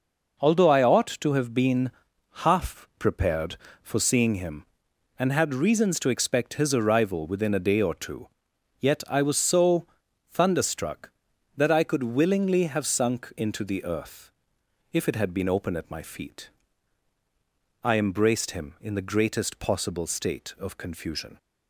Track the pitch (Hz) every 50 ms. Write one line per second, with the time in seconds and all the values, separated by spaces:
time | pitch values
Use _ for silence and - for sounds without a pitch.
0 | _ _ _ _ _ _ _ _ 139 147 170 165 185 160 143 135 127 120 156 220
1 | 233 - - - - 151 139 139 123 117 113 127 127 131 127 127 127 127 _ _
2 | _ _ _ _ _ _ _ - - 165 180 180 - - - - - _ _ _
3 | - 110 - - 95 90 80 80 80 85 - - - - - _ _ - - 110
4 | - - - 123 117 117 107 92 92 82 76 73 - _ _ _ _ _ _ _
5 | _ _ _ - 127 131 139 151 165 151 135 127 156 208 233 208 226 196 165 -
6 | - 139 117 - - - - 123 113 _ - - 151 143 135 123 107 107 110 117
7 | 113 95 95 82 78 78 98 98 107 107 101 95 87 98 101 110 104 85 78 _
8 | - - 76 60 - _ _ _ _ _ _ _ _ _ _ _ - 135 151 -
9 | - - 123 139 143 143 139 - - - - 180 175 180 175 170 - _ _ _
10 | _ _ _ _ _ _ - - 170 190 180 147 113 - - - - 78 71 _
11 | - - _ _ _ _ _ _ _ _ _ 135 143 151 160 156 165 - - 143
12 | 127 117 117 131 156 185 196 196 196 190 185 180 180 160 131 156 135 - - -
13 | 123 123 127 117 - - - - 110 107 104 - 107 98 98 92 - 85 85 73
14 | 73 - - - - _ _ _ _ _ _ _ _ _ _ _ _ _ - 165
15 | - - - 110 104 92 87 95 92 95 92 101 - 104 90 80 78 _ 80 80
16 | - - - - 73 - _ - - - _ _ _ _ _ _ _ _ _ _
17 | _ _ _ _ _ _ _ _ _ _ _ _ _ _ _ _ - 117 113 107
18 | 104 101 90 101 107 110 117 - - - - 92 78 71 - _ - 110 104 101
19 | 95 95 101 107 110 110 - 113 101 - - _ - - 101 - - 104 87 87
20 | 85 - - - - 95 76 - _ - - - 95 95 - - - 87 80 -
21 | - 85 76 - - - - _ _ _ _ _ _